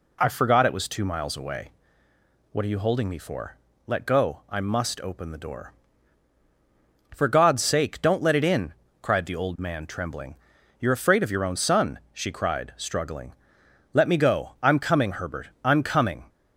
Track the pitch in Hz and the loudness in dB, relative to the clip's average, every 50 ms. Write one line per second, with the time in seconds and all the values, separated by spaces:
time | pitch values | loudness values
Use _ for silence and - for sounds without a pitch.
0 | _ _ _ - - 123 - - 131 113 120 123 127 117 - 95 - - - - | _ _ _ 0 0 0 2 2 4 6 6 6 6 4 2 -2 -6 -6 -4 -2
1 | 101 95 85 82 76 73 - 73 67 69 69 60 52 - _ _ _ _ _ _ | -2 -2 -2 -4 -4 -4 -6 -8 -8 -8 -8 -8 -10 -12 _ _ _ _ _ _
2 | _ _ _ _ _ _ _ _ _ _ - 107 101 104 104 98 98 113 117 123 | _ _ _ _ _ _ _ _ _ _ -4 -4 -2 -2 -2 0 0 0 0 0
3 | 110 92 90 80 - - 76 64 57 - - _ _ _ _ _ _ - 117 - | -2 -4 -4 -8 -10 -10 -10 -8 -10 -12 -14 _ _ _ _ _ _ -4 -4 -4
4 | 123 - 127 139 120 82 71 - _ _ 104 101 98 101 107 117 117 - - - | 0 2 4 4 4 2 -2 -8 _ _ -4 -2 -2 0 0 0 0 -2 -6 -8
5 | - 95 90 - 90 82 80 76 82 78 69 58 - - _ _ _ _ _ _ | -8 -10 -8 -8 -10 -10 -10 -10 -10 -10 -10 -10 -14 -18 _ _ _ _ _ _
6 | _ _ _ _ _ _ _ _ _ _ _ _ _ _ _ _ _ _ _ _ | _ _ _ _ _ _ _ _ _ _ _ _ _ _ _ _ _ _ _ _
7 | _ _ - - 147 123 131 156 170 170 143 120 - - - - 156 - - - | _ _ -2 0 0 4 6 6 6 6 4 2 0 0 2 2 0 0 -4 0
8 | - 156 185 175 143 165 151 147 143 170 185 123 90 73 - _ _ _ _ _ | 2 2 2 4 2 2 2 4 2 2 2 0 0 -4 -10 _ _ _ _ _
9 | - - 107 95 85 92 87 80 92 92 87 85 92 87 85 80 80 - - - | -2 0 0 0 0 -2 -4 -4 -4 -4 -4 -6 -6 -6 -6 -8 -10 -10 -8 -8
10 | 90 85 76 76 67 65 73 _ _ _ _ _ _ _ _ _ - 123 127 - | -8 -6 -6 -10 -10 -12 -14 _ _ _ _ _ _ _ _ _ 0 0 0 2
11 | - - - 117 123 110 98 98 95 92 90 - - - 170 214 165 80 - - | 4 2 4 4 2 0 0 -2 0 -2 -2 -2 0 2 2 2 2 0 -4 -10
12 | _ _ _ - - 101 92 - 101 87 78 65 64 - - - - - - 87 | _ _ _ -8 -8 -8 -4 -2 -2 -2 -2 -4 -6 -10 -12 -12 -10 -6 -4 -4
13 | 82 - 78 71 62 62 - _ _ _ _ _ _ _ _ _ _ _ - 139 | -4 -4 -8 -10 -10 -12 -18 _ _ _ _ _ _ _ _ _ _ _ 2 2
14 | 156 139 175 151 151 131 104 80 65 - - _ - 131 151 143 - - 175 151 | 4 4 2 2 4 2 2 0 -4 -10 -12 _ 2 2 2 2 2 2 2 2
15 | 123 101 90 - 92 80 69 69 - - _ _ - 123 143 151 143 - - 160 | 2 0 -2 -8 -10 -8 -8 -10 -12 -14 _ _ 0 2 2 2 2 2 0 0
16 | 123 98 78 - - - _ _ _ _ _ | 0 0 -4 -8 -16 -20 _ _ _ _ _